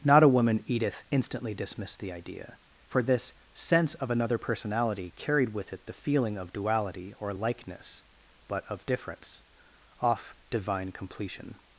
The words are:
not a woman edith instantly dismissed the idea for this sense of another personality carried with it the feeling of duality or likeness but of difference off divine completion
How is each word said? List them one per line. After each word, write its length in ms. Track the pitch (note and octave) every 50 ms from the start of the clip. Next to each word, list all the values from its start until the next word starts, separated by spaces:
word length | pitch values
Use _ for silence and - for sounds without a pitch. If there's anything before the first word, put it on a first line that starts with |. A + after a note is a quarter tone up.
| -
not 200 | C#3+ C#3+ D#3 D#3
a 40 |
woman 360 | C#3+ B2+ B2 A#2 A#2 A2 A2 -
edith 380 | - A#2+ A#2 A2 G#2 - - - -
instantly 420 | C#3+ C3+ A#2+ - - A2+ B2 A2+ G#2+
dismissed 460 | G2+ G#2 - - - G2+ - - -
the 120 | G#2+ F#2+
idea 460 | F2+ F2 F2 - F2+ F2+ - - - - _ _ - - -
for 160 | _ - C3 A#2+
this 300 | B2+ B2+ A#2+ - - - - - - -
sense 400 | - - - E3+ E3 E3+ D3 -
of 140 | - C3 A#2
another 280 | A#2+ A#2 A#2 A2+ B2
personality 760 | A2 - - A2+ - - G#2+ G#2 A#2 A#2+ A2+ G#2 G2 F2+ F2+ -
carried 380 | - - - D3 D3 C3 A2 G#2
with 180 | G#2 G2 -
it 140 | G2 - -
the 80 | - -
feeling 440 | - - - C#3+ C#3+ B2 A2 G#2
of 140 | G2 F#2 F2+
duality 640 | - G#2 G2 G#2+ A2 A2 G#2 F#2+ E2+ F#2 F#2 G2 G#2+ -
or 140 | G#2+ G2+
likeness 720 | G2 F#2 G#2 A#2 A#2+ - - - - - - - - - - - - - - - - - -
but 160 | - G2+ F#2+ - -
of 160 | G#2 F#2+ -
difference 580 | - B2+ - - - E2+ - - - - - _ _ - _ - - - - - - - -
off 360 | - A#2+ A#2 - - - - - - _
divine 420 | - A2 F#2+ G#2 G2 F#2+ F#2+ F#2+
completion 680 | - - G2 F#2 - - G#2 F#2+ - - - - - - _ _ _